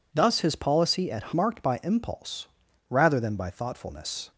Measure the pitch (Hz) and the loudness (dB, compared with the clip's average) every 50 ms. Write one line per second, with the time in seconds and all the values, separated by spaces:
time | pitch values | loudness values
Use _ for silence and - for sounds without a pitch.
0 | _ _ _ 147 175 233 226 - - 160 - - - - 147 160 170 165 - - | _ _ _ 4 4 4 4 2 0 0 -2 0 0 2 2 4 4 2 0 -2
1 | 185 156 117 104 - - - 160 190 233 220 - - 143 123 - - 165 220 233 | -2 -4 -4 -8 -6 -2 0 0 0 0 -2 -2 -2 -2 -2 -2 -2 -2 -2 0
2 | 233 - - - - - - - - _ _ _ _ _ _ _ _ _ 120 131 | -2 -4 -10 -10 -10 -12 -12 -12 -14 _ _ _ _ _ _ _ _ _ 4 4
3 | 156 165 143 127 113 110 104 95 92 92 - - 120 123 127 - - - - - | 6 6 4 2 0 -2 -2 -4 -4 -6 -6 -6 -8 -8 -6 -10 -12 -12 -12 -10
4 | - - - - - - _ | -10 -10 -10 -10 -12 -14 _